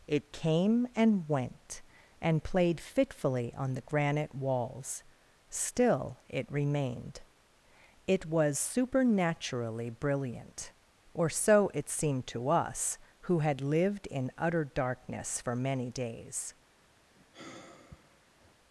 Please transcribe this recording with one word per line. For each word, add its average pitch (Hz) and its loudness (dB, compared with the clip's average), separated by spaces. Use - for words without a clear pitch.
It 147 -2
came 196 2
and 208 4
went, - -4
and 160 2
played 175 2
fitfully 127 -2
on 135 -4
the 117 -4
granite 147 0
walls; 131 -4
still - 0
it - -6
remained. 143 -2
It 190 2
was 156 4
supernaturally 170 0
brilliant; 139 -4
or 165 0
so 208 6
it 147 -4
seemed 139 -2
to 123 -4
us, - 0
who 180 2
had 147 0
lived 170 0
in 131 -4
utter 165 0
darkness - -6
for 120 -4
many 127 -2
days. 123 -8